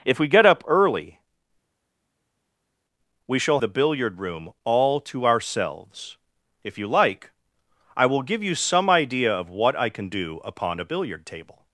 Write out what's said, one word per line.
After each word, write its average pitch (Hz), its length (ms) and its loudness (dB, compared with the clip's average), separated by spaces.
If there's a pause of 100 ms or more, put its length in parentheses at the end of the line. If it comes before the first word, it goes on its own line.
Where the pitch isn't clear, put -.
"If - 160 0
we 156 80 2
get 202 200 8
up 180 200 6
early, 151 520 0 (2000)
we 131 100 0
shall 147 220 2
the 117 100 0
billiard 127 520 -2
room 82 320 -10 (120)
all 131 360 0
to 123 260 -6
ourselves. 101 920 -2 (460)
If - 160 -12
you 101 80 -8
like, 131 460 -2 (640)
I 127 100 2
will 135 160 0
give 208 220 -4
you 185 100 -2
some 180 340 0
idea 127 460 2
of 90 160 -6
what 113 260 0
I 117 140 -2
can 101 180 -10
do 87 360 -6
upon 87 340 -6
a 90 60 -8
billiard 117 420 -8
table." - 480 -18